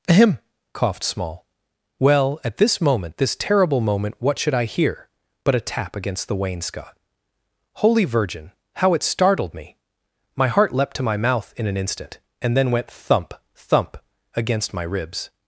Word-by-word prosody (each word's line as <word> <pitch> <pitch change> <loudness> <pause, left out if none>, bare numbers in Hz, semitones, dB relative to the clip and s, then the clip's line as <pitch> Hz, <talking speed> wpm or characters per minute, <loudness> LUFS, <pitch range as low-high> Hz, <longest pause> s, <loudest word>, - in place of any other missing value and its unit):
"Ahem!" 190 - +7 0.3
coughed - - -2
Small. 85 0 -4 0.5
"Well, 140 +1 +4
at 115 -1 -5
this 210 -2 +4
moment 120 - +1
this 135 - +1
terrible 185 -11 +3
moment 105 0 -1
what 140 +3 +1
should 150 -3 +1
I 120 - +2
hear 115 - -1 0.3
but - - +3
a - - -1
tap - - -6
against 95 -2 -5
the 100 - -2
wainscot. 95 -3 -5 0.8
Holy 220 -1 +4
Virgin! 100 - -3 0.2
how 185 -1 +4
it 160 - +1
startled 185 - +2
me. - - -14 0.6
My 130 0 +3
heart 205 +11 +3
leapt 135 +2 0
to 130 -4 -1
my 105 - 0
mouth 120 0 0
in 115 - -3
an 100 -1 -2
instant, 95 0 -5 0.2
and 120 +1 0
then 135 -2 +3
went 120 0 0
thump, - - -1 0.2
thump, - - 0 0.4
against 115 -2 -1
my 85 - -4
ribs. 85 -1 -5
120 Hz, 165 wpm, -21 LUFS, 100-145 Hz, 0.8 s, Ahem